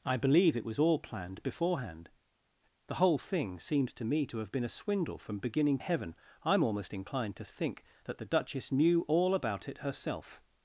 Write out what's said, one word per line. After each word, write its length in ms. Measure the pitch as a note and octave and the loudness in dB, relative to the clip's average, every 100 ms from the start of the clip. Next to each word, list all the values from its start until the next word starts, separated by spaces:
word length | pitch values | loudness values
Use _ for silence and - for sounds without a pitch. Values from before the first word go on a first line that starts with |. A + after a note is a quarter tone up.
I 140 | C3+ B2+ | -2 0
believe 400 | C3 D#3 F#3+ A#2 | 6 6 6 2
it 80 | |
was 140 | A2+ A2 | -2 2
all 200 | E3 D#3 | 4 2
planned 440 | - G#2+ F2+ F#2 | 0 -6 -6 -6
beforehand. 640 | C3 - E3+ E3 A2+ E2 E2+ _ _ _ _ _ _ _ - | -8 -2 -2 0 -4 -10 -16 _ _ _ _ _ _ _ -10
The 80 | |
whole 220 | - F3+ D3 | 2 4 4
thing 420 | - F#3 G#2+ F2+ | 0 -2 -2 -6
seems 340 | - D3 B2+ | 0 0 0
to 120 | - | -2
me 200 | A2+ D#3 C#3 | -2 0 -2
to 120 | A2+ | -4
have 120 | G#2 | -4
been 120 | C3 | -2
a 60 | A#2+ | -4
swindle 480 | - - G3+ E3+ E2 | -4 -2 -2 -2 -6
from 220 | - G#2 | -8 -4
beginning 380 | A#2+ D3+ D3 C3+ | -2 2 2 2
heaven, 380 | - C3+ F2+ - - - | 0 -2 -2 -10 -20 -8
I'm 200 | D#3 F#3+ | 0 2
almost 300 | B2+ G#2 G2 | 2 0 -4
inclined 440 | G2 F#2+ C3+ A2 - | -8 -4 -4 -4 -6
to 80 | |
think 400 | A2 - D#3 - _ _ | -12 -4 -4 -4 _ _
that 140 | - - | -10 -8
the 80 | G#2+ | 0
Duchess 460 | D#3+ C#3 C3+ - | 0 0 -8 -2
knew 300 | C3+ E3 E3+ - | 4 4 4 4
all 260 | D#3+ F#3 | 2 4
about 340 | F#3+ A#2+ G2+ - | 2 0 -4 -6
it 100 | - | -6
herself!" 640 | C#3+ - E3 F2+ - - _ _ | -6 -4 -6 -6 -8 -20 _ _